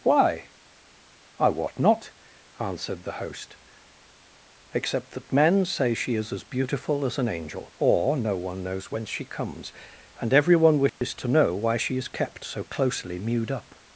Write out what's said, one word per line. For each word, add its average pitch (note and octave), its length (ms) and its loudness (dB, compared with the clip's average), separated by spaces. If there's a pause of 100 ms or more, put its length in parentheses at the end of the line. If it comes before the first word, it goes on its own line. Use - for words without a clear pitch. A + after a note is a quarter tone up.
"Why, G#3 460 2 (880)
I C#3+ 120 4
wot D#2+ 280 -2
not," G#3 340 2 (480)
answered F#2 440 -6
the - 100 -8
host, - 440 -10 (1160)
"except - 380 -4
that - 200 -10
men E3+ 340 4
say B2 280 0
she A#2 220 -2
is A2 160 -2
as G2 120 -6
beautiful C3 640 -2
as B2 120 -2
an B2+ 100 0
angel, E2 500 -6
or A#2 400 2
no G#2+ 200 0
one F2+ 260 -6
knows F#2 260 -6
whence A2+ 200 -6
she - 160 -8
comes, D#2+ 480 -8 (460)
and A#2 140 0
every D3 220 6
one D#3+ 240 6
wishes - 360 0
to - 120 -6
know A#2+ 280 4
why A2+ 220 0
she B2+ 200 -2
is C3 100 -4
kept - 360 -6
so - 200 -8
closely F#2 560 -2
mewed A2+ 320 -2
up. - 240 -8 (200)